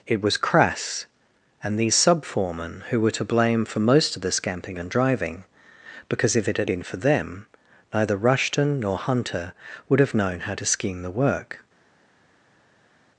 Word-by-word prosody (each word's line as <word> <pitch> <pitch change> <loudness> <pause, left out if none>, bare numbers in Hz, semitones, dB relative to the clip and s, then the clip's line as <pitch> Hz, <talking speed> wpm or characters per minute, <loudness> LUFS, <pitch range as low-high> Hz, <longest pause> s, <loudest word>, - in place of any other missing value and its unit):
It 115 -4 0
was 105 -1 +2
Crass - - +2 0.6
and 105 +1 -3
these 115 -1 +3
sub 175 +4 +6
foremen 90 -1 -6
who 120 - +1
were 110 0 +3
to 110 - -4
blame 115 0 +2
for 110 - -5
most 140 +9 +4
of 95 - -13
the 90 -1 -3
scamping 90 +1 -3
and 85 +1 -9
driving, 115 -8 -1 0.6
because - - +1
if - - +1
it - - -1
had - - -1
been - - -2
for - - -10
them 90 +6 -1 0.5
neither 110 -1 +1
Rushton 135 +5 +2
nor 100 -4 -2
Hunter 95 -7 -3 0.3
would 135 0 +4
have 140 -3 +3
known 95 -5 -1
how - - -5
to - - -8
scheme 90 -3 0
the 90 - -8
work. 130 +6 -2
110 Hz, 170 wpm, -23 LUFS, 95-125 Hz, 0.6 s, sub